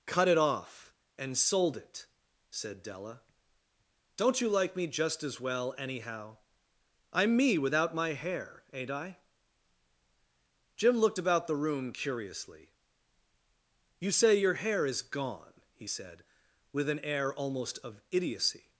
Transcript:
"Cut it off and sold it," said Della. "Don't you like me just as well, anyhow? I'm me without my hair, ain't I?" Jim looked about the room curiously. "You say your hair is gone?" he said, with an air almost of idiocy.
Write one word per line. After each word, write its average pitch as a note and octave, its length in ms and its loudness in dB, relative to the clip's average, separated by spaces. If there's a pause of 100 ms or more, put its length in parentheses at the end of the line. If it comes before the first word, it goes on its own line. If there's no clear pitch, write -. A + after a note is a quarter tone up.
"Cut F3+ 220 2
it F3 100 6
off C#3+ 560 -2 (220)
and C3 220 -6
sold F3 400 2
it," - 300 -16 (420)
said G2+ 320 -10
Della. G#2 400 -12 (960)
"Don't B3+ 240 2
you A#3 80 2
like F#3+ 260 2
me F3+ 120 0
just D3+ 360 -2
as B2 160 -6
well, B2+ 380 -2
anyhow? A2+ 640 -8 (760)
I'm A3 240 4
me B3+ 220 6
without D#3 360 2
my D#3+ 180 0
hair, D#3 500 -6 (100)
ain't B2+ 180 -8
I?" E3 280 -8 (1600)
Jim A#3+ 220 4
looked G#3+ 220 4
about F3 300 2
the D#3 80 0
room C#3+ 360 -2
curiously. G2 840 -8 (1300)
"You F#3+ 120 -2
say G#3+ 260 6
your F#3+ 160 4
hair G3 320 0
is B2+ 160 -2
gone?" B2 520 -6 (200)
he G#2+ 140 -14
said, F2+ 380 -10 (480)
with C#3+ 180 0
an D3+ 100 -2
air C#3+ 340 -2
almost C3+ 440 -4
of G#2+ 240 -14 (100)
idiocy. D3+ 680 -2